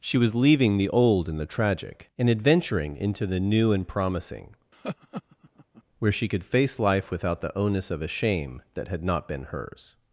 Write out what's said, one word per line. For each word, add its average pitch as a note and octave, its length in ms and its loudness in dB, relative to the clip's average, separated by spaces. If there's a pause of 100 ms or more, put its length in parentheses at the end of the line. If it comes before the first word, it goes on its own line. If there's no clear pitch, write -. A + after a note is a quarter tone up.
She - 140 0
was A#2 160 4
leaving B2 440 4
the G2 120 2
old G#2+ 400 4
and D#2 100 -4
the D#2 60 -2
tragic - 720 -4
and A#2+ 100 2
adventuring A2 720 2
into G2+ 300 -2
the F#2 120 0
new G#2+ 320 2
and F#2+ 160 0
promising, F2+ 680 -6 (1400)
where G#2+ 120 0
she A2 160 -4
could F#2+ 160 -4
face C3+ 360 0
life G2 320 2
without F2 320 -4
the - 140 -6
onus G2+ 340 -2
of D#2 100 -4
a D#2 60 -6
shame D#2 560 -4 (100)
that F2 160 -8
had E2+ 160 -6
not F2 240 -2
been C#2 160 -8
hers. - 500 -12 (180)